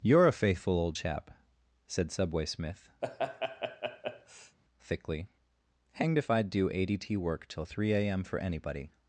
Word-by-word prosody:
"You're 160 +11 +10
a 160 - +8
faithful 95 -4 +3
old 85 -2 0
chap," - - -3 0.6
said - - -1
Subway 85 -5 0
Smith, - - -6 1.9
thickly. 80 +5 -5 0.6
"Hanged 160 -1 +3
if 150 - +3
I'd 110 -3 +4
do 95 -1 +3
A 95 +1 +2
D 100 +2 +1
T 105 +2 -3
work 85 -4 -2
till 80 - -6
three 105 +6 0
A.M. 100 -2 +2
for - - -3
anybody." 75 -5 -4
95 Hz, 145 wpm, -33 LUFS, 85-105 Hz, 1.9 s, You're